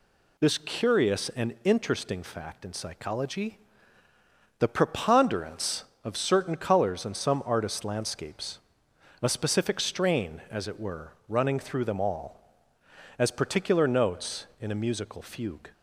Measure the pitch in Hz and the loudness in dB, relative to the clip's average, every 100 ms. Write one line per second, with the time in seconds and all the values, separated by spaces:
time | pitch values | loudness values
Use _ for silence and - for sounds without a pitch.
0 | _ _ _ _ 151 - - - 240 226 | _ _ _ _ 2 2 -4 0 4 6
1 | 110 98 - 131 117 117 190 226 - 123 | 4 2 -2 -2 -4 0 2 2 2 -2
2 | - 92 87 - 80 - 95 - 87 85 | -2 -6 -6 -10 -10 -12 -12 -10 -10 -8
3 | 98 113 139 - 214 - _ _ _ _ | -4 -4 -4 -4 -6 -8 _ _ _ _
4 | _ _ _ _ _ _ 120 - 165 - | _ _ _ _ _ _ -2 2 0 0
5 | - 247 262 98 80 78 - - - _ | 4 6 4 0 -4 -6 -6 -6 -10 _
6 | 113 - - 190 180 160 - 185 107 90 | -8 -6 2 2 2 -6 4 4 4 0
7 | 110 95 - 139 123 117 104 - 107 107 | -6 -2 0 0 2 0 2 -4 -4 -4
8 | 107 - 76 - - - _ _ _ _ | -4 -8 -12 -10 -14 -14 _ _ _ _
9 | _ - 123 - 156 - 175 208 - - | _ -2 -2 0 2 2 2 -2 -4 0
10 | 185 156 87 80 - 110 98 - 107 82 | 2 2 0 -8 -8 -6 -6 -6 -8 -8
11 | 80 _ - 113 135 135 - 135 113 98 | -12 _ -2 2 2 0 -2 -2 0 0
12 | 101 82 - - _ _ _ _ _ - | -2 -2 -10 -16 _ _ _ _ _ -20
13 | - - 123 - - 196 - 175 143 123 | -20 0 0 2 0 0 2 4 6 4
14 | 107 87 - - - _ 107 104 117 104 | 2 0 -8 -10 -12 _ -4 -2 0 -2
15 | 98 - - - 110 76 - _ | -6 -10 -14 -6 -6 -6 -16 _